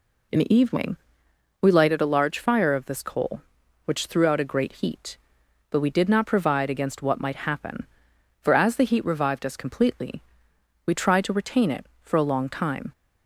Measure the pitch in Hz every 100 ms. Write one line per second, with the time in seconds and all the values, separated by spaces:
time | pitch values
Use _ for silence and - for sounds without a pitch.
0 | _ _ _ 156 - 226 254 - - 185
1 | _ _ _ _ _ _ 196 170 156 156
2 | 151 143 143 - - 240 165 139 131 135
3 | - - - - _ _ _ _ - 151
4 | - 170 165 151 139 135 135 - - -
5 | - - _ _ _ _ _ 147 143 156
6 | 185 220 220 208 160 139 139 135 139 -
7 | 139 139 139 135 - 147 - - - _
8 | _ _ _ _ - 139 202 233 254 233
9 | 175 151 143 135 135 - 131 - 240 -
10 | - - _ _ _ _ _ _ - 175
11 | - 185 196 196 - 254 202 123 - _
12 | - 165 143 135 135 - 160 135 - _
13 | _ _